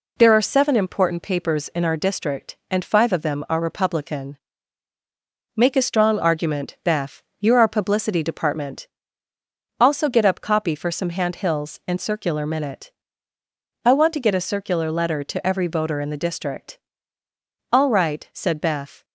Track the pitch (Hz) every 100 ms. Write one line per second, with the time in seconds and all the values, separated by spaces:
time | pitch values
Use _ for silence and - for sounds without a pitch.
0 | _ _ 233 214 214 277 285 247 190 -
1 | 190 170 - 180 170 151 - 175 170 160
2 | 190 - 156 139 - - _ 185 - 208
3 | 233 202 156 143 - 160 165 - 185 160
4 | - 147 139 139 _ _ _ _ _ _
5 | _ _ _ _ _ - 247 262 247 220
6 | 214 214 165 165 160 147 147 - - 151
7 | 135 - _ _ 208 247 220 220 196 208
8 | - 175 156 - 156 156 143 131 - _
9 | _ _ _ _ _ _ _ _ 254 285
10 | 294 233 208 185 - 214 180 151 175 -
11 | 180 170 175 - 185 151 147 - - 180
12 | - 214 170 151 151 156 147 - - _
13 | _ _ _ _ _ _ _ _ 240 277
14 | 320 302 226 185 - 202 - 170 160 165
15 | 170 151 143 - 185 185 175 160 156 147
16 | 147 147 170 - 147 135 - - _ _
17 | _ _ _ _ _ _ _ 254 285 208
18 | 165 151 - - 185 156 165 151 139 -
19 | _